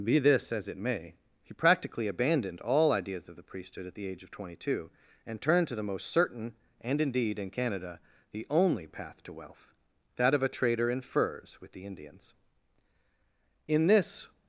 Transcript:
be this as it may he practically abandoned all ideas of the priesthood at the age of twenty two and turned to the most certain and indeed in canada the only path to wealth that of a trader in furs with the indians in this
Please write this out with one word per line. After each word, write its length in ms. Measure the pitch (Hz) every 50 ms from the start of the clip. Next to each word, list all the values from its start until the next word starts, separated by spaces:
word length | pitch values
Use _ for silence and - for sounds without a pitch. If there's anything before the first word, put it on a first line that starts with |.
| 101
be 160 | 107 135 151
this 320 | 131 147 139 120 - -
as 160 | 117 107 90
it 100 | 101 87
may 380 | - 101 127 117 87 80 85 - _ _ _ _ _ _
he 100 | _ 104
practically 540 | - - 165 180 - - - - - 113
abandoned 540 | 101 92 - 120 143 165 143 101 92 85 -
all 320 | - 117 131 151 160 151 120
ideas 340 | 101 87 98 95 87 -
of 80 | - 85
the 80 | 85 -
priesthood 420 | _ - 95 87 - - 98 90
at 100 | 90 -
the 120 | 104 101
age 160 | 95 95 87 92
of 80 | 87
twenty 240 | - - 95 87 85
two 340 | - - 143 131 95 80 - _ _ _ _ _ _ _
and 160 | 113 113 107
turned 260 | - 147 170 180 175
to 80 | - 131
the 80 | 107 104
most 240 | 104 98 104 -
certain 480 | - - 165 175 - - 120 110 117 113 _ _ _ _ _
and 220 | - 120 139 151
indeed 360 | 156 139 117 127 120 107 104
in 140 | 104 98 95
canada 480 | - 123 127 120 101 92 90 87 87 - _ _ _ _ _ _
the 160 | - 110 113 _
only 380 | 143 165 190 185 139 98 80 80
path 340 | - - 87 78 - - _
to 100 | - 82
wealth 400 | 80 78 73 - - - _ _ _ _ _ _ _ _ _ _
that 180 | - 123 131 139
of 80 | 135
a 60 | 131 131
trader 420 | - - 131 120 117 113 120 120
in 120 | 123 131
furs 560 | 127 - - 147 117 87 73 73 69 - - -
with 120 | 92 -
the 140 | - 92 95
indians 480 | 101 95 - 76 73 76 90 - - _ _ _ _ _ _ _ _ _ _ _ _ _ _ _ _ _ _ _ _ _ _ _ _ _ _ _ -
in 200 | 151 156 160 175
this 420 | 214 208 170 - - - - - _ _ _